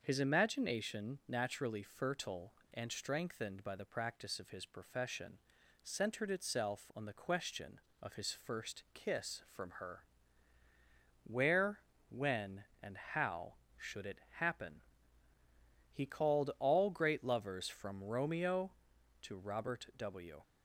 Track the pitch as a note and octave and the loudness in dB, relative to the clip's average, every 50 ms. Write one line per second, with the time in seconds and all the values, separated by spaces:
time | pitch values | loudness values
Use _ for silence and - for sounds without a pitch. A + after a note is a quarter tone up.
0 | - - C3+ C3+ C#3 C3+ D3+ E3+ G#3+ A3+ - C#4+ B3+ F#3+ A#2+ A2+ G#2 - - G#2+ | 2 2 2 4 4 6 6 6 6 4 4 0 2 2 2 0 0 -2 -4 -4
1 | G#2 A2+ C#3 C#3 _ - B2 A#2+ B2 A#2+ - - C#3 A#2 A2 G#2 G2 - - - | -4 -4 -6 -8 _ -2 0 0 0 0 0 -2 0 0 0 -2 -4 -8 -4 -2
2 | C3+ C3 C#3 - - - F#2+ F2 F2 - _ _ - _ - A2+ A#2 A#2 - - | 0 0 0 -2 -4 -4 -4 -4 -6 -10 _ _ -20 _ -6 -6 -4 -4 -4 -4
3 | - - C3+ D#3 F3 F3 - - A#2 G2+ F#2+ F#2+ - G#2 G2 F#2+ G2+ _ - A#2+ | -2 0 0 0 0 -2 -2 -4 -4 -4 -4 -6 -4 -6 -6 -6 -8 _ -2 -2
4 | A2+ A#2 - _ - G2+ - - F#2+ - - - - _ - G2 F#2 - - B2+ | -2 -2 -2 _ -6 -6 -6 -6 -6 -10 -8 -10 -10 _ -10 -14 -14 -4 -2 -2
5 | B2+ A#2+ - - F#2+ - - - _ - _ _ - - - _ _ - - - | -2 0 -2 -6 -6 -8 -12 -18 _ -20 _ _ -20 -20 -20 _ _ -8 0 2
6 | F#3+ A3 - - A3 G3 G3 F#3 - - - B2+ A2 G2+ G#2 - - - - A2+ | 2 2 2 -2 -2 -2 -2 -2 -2 0 2 2 2 2 0 -2 -6 -12 -10 -8
7 | G#2+ G#2 G2 - - - F3 F3 - - - - D#2+ C#2 - - _ _ _ _ | -8 -8 -8 -6 2 2 2 2 2 -2 -4 -4 -8 -8 -12 -16 _ _ _ _
8 | - - - - G2+ - - - - - A#2+ A2 - - - - - _ _ - | -10 -8 -6 -4 -4 -4 -4 -4 -6 -4 -4 -4 -4 -6 -10 -10 -14 _ _ -4
9 | - G#3+ E3+ A2+ - - - - - - - - F#2+ F2+ - - F#2+ F2+ F2 - | 0 0 0 0 0 -4 -8 -8 -10 -14 -8 -8 -8 -8 -6 -8 -8 -8 -8 -10
10 | - _ _ - _ _ _ - _ _ - - - - - - - - - - | -16 _ _ -20 _ _ _ -20 _ _ -20 -20 -20 -20 -20 -20 -20 -20 -20 -20
11 | - - _ - _ - A2 B2 C3 D3+ E3+ F#3 G3 G#3 G#3 - - _ _ _ | -20 -20 _ -18 _ -2 2 4 6 6 8 6 6 4 2 -4 -14 _ _ _
12 | _ - A2 A#2+ C#3 C#3+ B2+ A2 G#2 G2 F#2+ G2 - - - - - G2+ G2 - | _ -12 -4 0 2 2 2 2 0 -4 -6 -10 -12 -16 -18 -12 -10 -10 -10 -10
13 | - - - D#3 D3 G#2+ F2 E2+ F2 - - - - _ - - - - - G#2 | -10 -4 0 0 2 2 0 -4 -6 -8 -12 -18 -20 _ -18 -12 -10 -8 -8 -6
14 | F#2+ G2+ F#2 - - - - - E3 E3+ E3 - G2 E2+ D2 - - - - - | -6 -6 -8 -8 -14 -18 -4 0 0 0 0 -2 -8 -10 -10 -16 -20 -20 -20 -20
15 | - - - - - - - _ - - - - - - - - - - - - | -20 -20 -20 -20 -20 -20 -20 _ -20 -20 -20 -20 -20 -20 -20 -20 -20 -12 -4 -4
16 | C#3 C3+ - - D#3 D3+ D3 D3 C#3+ C#3+ - - C3+ C3+ D3+ F3+ G3 G#3 E3+ - | -4 -4 0 2 4 6 6 6 4 2 0 2 6 8 8 8 8 4 4 4
17 | D#3+ D#3 D#3 - - B2 A#2+ A#2 G#2 G2+ F#2 F#2 - - - - - G2+ G2 G2 | 4 4 4 2 4 2 2 2 2 -2 -4 -4 -4 -6 -6 -6 -6 -6 -6 -4
18 | G2 G2+ A2+ B2 C#3 D3+ E3 E3+ F3 F3+ F#3 F#3 F#3 F#3+ - - _ _ - - | -4 0 2 2 2 2 2 2 2 2 2 2 0 -2 -6 -16 _ _ -20 -20
19 | - _ _ - - - G#2 F#2+ F#2 G#2 G2+ A2 A2 B2+ B2 - - - - - | -20 _ _ -16 -12 -10 -10 -8 -4 -2 -2 0 0 0 -4 -4 -6 -16 -8 -4
20 | A#2 G2+ F#2+ F#2+ F2 E2 D2+ D2+ - _ _ _ | -4 -4 -4 -6 -10 -10 -12 -12 -16 _ _ _